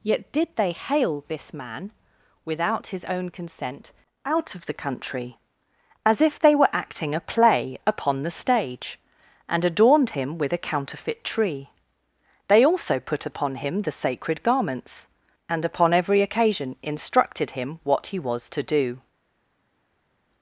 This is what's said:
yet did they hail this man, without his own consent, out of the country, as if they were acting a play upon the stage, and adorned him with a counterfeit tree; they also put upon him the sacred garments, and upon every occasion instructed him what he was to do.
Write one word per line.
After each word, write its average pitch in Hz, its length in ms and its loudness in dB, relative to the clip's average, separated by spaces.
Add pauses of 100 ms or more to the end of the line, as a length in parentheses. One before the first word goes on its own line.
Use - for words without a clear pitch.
yet - 280 -2
did 320 240 0
they 196 160 2
hail 180 560 0
this - 260 -6
man, 139 380 -10 (540)
without 170 420 -2
his 180 180 -4
own 180 240 -4
consent, 143 640 -8 (340)
out 320 300 -2
of 175 100 -14
the - 80 -6
country, 127 640 -6 (680)
as 220 160 2
if 302 180 0
they 302 160 6
were - 200 2
acting - 380 -6
a 160 60 -2
play 143 640 2
upon 139 380 0
the 165 80 -4
stage, 165 680 -2 (480)
and 170 160 0
adorned 226 480 6
him 139 260 -4
with 151 160 0
a 175 40 -2
counterfeit - 680 -6
tree; 151 460 -2 (800)
they 220 180 8
also 302 340 2
put - 280 -4
upon 139 280 -4
him 143 280 -2
the 156 80 -2
sacred 143 500 -2
garments, 220 680 -2 (400)
and 160 160 -2
upon 170 300 4
every 196 300 4
occasion 196 580 0
instructed - 720 0
him 135 320 -8
what - 240 0
he 196 100 -6
was 123 320 -4
to 143 140 -2
do. 127 380 0 (1400)